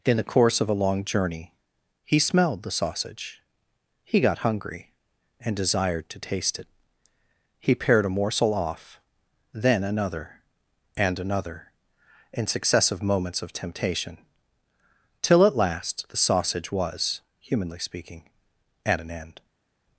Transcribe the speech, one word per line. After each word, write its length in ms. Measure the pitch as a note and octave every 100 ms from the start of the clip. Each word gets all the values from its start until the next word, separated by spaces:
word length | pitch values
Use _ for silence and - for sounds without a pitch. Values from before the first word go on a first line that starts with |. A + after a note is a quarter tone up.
In 140 | - A2+
the 80 |
course 380 | - C3 A#2 -
of 80 | G#2+
a 100 | G2+
long 240 | G2 G2
journey 500 | G2+ G#2+ F2+ E2 E2 _ _ _ _ _ -
he 140 | D3+
smelled 440 | - F#3 F3 G#2
the 80 | G2+
sausage; 720 | - E2 - - G#2+ - - _ _ _ _ _ _ _
he 160 | G#3
got 260 | A#2+ E2+ A#2
hungry, 460 | G#2+ - E2+ - _ _ _ _ _
and 160 | A#2+ G2+
desired 500 | F#2 G2+ F#2+ E2 -
to 180 | F#2 -
taste 320 | G2 - -
it; 100 | - _ _ _ _ _ _ _ _ _
he 160 | - B2
pared 300 | - A2+ G2
a 40 |
morsel 440 | F#2+ G2+ - A2+
off, 480 | G#2 E2 E2 - - _ _ _ _ _
then 320 | A#2 A#2+ G#2+
another, 560 | G2 G#2 G2 E2+ D#2 - _ _ _ _ _ -
and 240 | F#2+ F2+
another, 540 | F#2+ G2 F2 F2 - _ _ _ _ - _
in 160 | - G#2+
successive 560 | - - A2+ - F2+
moments 380 | G2+ G2+ F2+ -
of 100 | F2+
temptation, 680 | - F2 - G2+ E2+ - F2 _ _ _ _ _ _ _ _ _ _
till 220 | - F3 G3+
at 120 | C3
last 480 | F#2 E2+ - - -
the 100 | -
sausage 540 | - F#2 F2 F2+ -
was, 480 | G2 E2+ - - - _ _
humanly 400 | - A#2 F2 E2+
speaking, 500 | - F2 - E2+ - _ _ _ _ _ A2
at 160 | E2+
an 100 | E2
end. 300 | E2 D#2+ - _ _ _ _ _